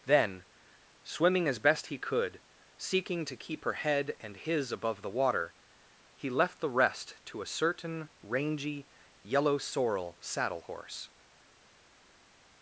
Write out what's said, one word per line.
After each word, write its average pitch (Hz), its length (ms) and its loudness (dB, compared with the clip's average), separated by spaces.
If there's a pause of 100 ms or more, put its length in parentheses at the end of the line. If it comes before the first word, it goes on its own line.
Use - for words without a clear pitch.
Then, 113 400 4 (580)
swimming 185 440 4
as 123 120 0
best 143 280 4
he 135 120 -6
could, 104 420 -2 (360)
seeking 180 480 -2
to 131 120 -10
keep - 280 -8
her 110 120 0
head 143 460 0
and 104 160 -10
his 147 360 -2
above 110 300 -2
the 101 80 -4
water, 107 440 0 (600)
he 135 160 -6
left 156 300 2
the 143 100 0
rest - 560 2
to 107 160 -8
a - 40 -6
certain 160 640 -2 (120)
rangy, 143 680 -4 (340)
yellow 143 360 4
sorrel 101 640 0
saddle 95 420 -4
horse. - 480 -10 (1500)